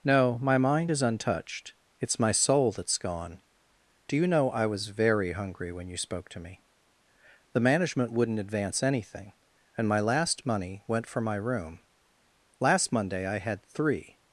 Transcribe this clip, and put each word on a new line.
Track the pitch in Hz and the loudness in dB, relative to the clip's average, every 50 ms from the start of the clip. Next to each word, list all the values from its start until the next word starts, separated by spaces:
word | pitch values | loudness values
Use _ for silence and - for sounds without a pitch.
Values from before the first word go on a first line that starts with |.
| - | 4
"No, | 143 139 135 131 123 120 117 | 4 6 6 6 4 2 0
my | 131 135 131 | 2 2 4
mind | 131 131 135 147 156 170 170 | 4 4 4 2 2 0 0
is | 160 135 | 0 2
untouched. | 135 117 113 107 - 123 98 82 - - - - _ - _ _ _ _ _ _ | 2 0 0 0 0 -2 -2 -2 -4 -10 -14 -14 _ -18 _ _ _ _ _ _
It's | - - - - | -6 -4 0 2
my | 117 110 | 2 2
soul | 98 - - - 135 143 135 113 | 2 2 2 4 4 4 4 2
that's | 98 - 87 - - | 0 -2 -6 -4 -6
gone... | - - 92 87 85 85 85 98 - _ _ _ _ _ _ _ _ _ _ _ _ _ | -4 -4 -4 -4 -6 -8 -10 -12 -16 _ _ _ _ _ _ _ _ _ _ _ _ _
Do | - 143 | -2 0
you | 147 175 | 0 2
know | 180 175 156 135 127 | 4 4 4 2 2
I | - 117 110 | 2 0 0
was | 107 107 98 98 | 0 0 -4 -6
very | 113 98 107 110 113 110 104 95 87 | -8 0 2 4 4 4 4 2 0
hungry | 85 98 101 95 90 - 90 87 | -2 -4 -6 -8 -8 -8 -10 -8
when | 87 87 90 | -8 -8 -10
you | 90 90 87 | -10 -8 -8
spoke | - _ 98 87 82 - | -6 _ -6 -8 -8 -10
to | - 90 | -14 -14
me? | 85 90 92 _ _ _ _ _ _ _ _ _ _ _ _ _ _ - - _ _ _ | -14 -14 -18 _ _ _ _ _ _ _ _ _ _ _ _ _ _ -20 -20 _ _ _
The | _ 120 | _ 2
management | 117 127 139 170 185 151 - 139 123 113 | 4 4 4 4 2 0 0 -2 -2 0
wouldn't | 113 117 120 113 110 107 | 2 0 0 0 0 -4
advance | 98 98 110 104 101 95 - - | -4 -2 -2 -2 -2 -2 -2 0
anything, | 131 135 139 120 101 - - 92 98 107 - _ _ _ _ _ _ _ _ | 0 0 0 -2 -4 -8 -14 -16 -16 -16 -20 _ _ _ _ _ _ _ _
and | - 113 | -2 0
my | 104 104 107 | 2 2 2
last | 104 110 123 151 165 160 - - - | 2 2 0 0 0 -2 -4 -4 -2
money | 131 113 101 90 90 98 98 _ | -2 -2 -2 -4 -6 -10 -12 _
went | - 113 113 113 | -4 -4 -4 -4
for | - - 123 | -4 -6 -4
my | 113 110 104 | -2 -2 -2
room... | 101 101 120 127 110 82 80 82 - _ _ _ _ _ _ _ _ _ _ _ _ _ _ _ _ | -2 -2 -4 -4 -4 -6 -8 -12 -16 _ _ _ _ _ _ _ _ _ _ _ _ _ _ _ _
Last | 131 139 180 185 - - | 4 4 4 4 2 2
Monday | 131 113 101 92 95 92 95 | 0 0 0 0 -2 -4 -2
I | 95 104 104 | -2 -4 -4
had | 90 113 104 98 _ | -2 -4 -6 -6 _
three | _ - - 151 156 123 80 76 - _ _ _ _ | _ -4 0 0 2 0 0 -4 -12 _ _ _ _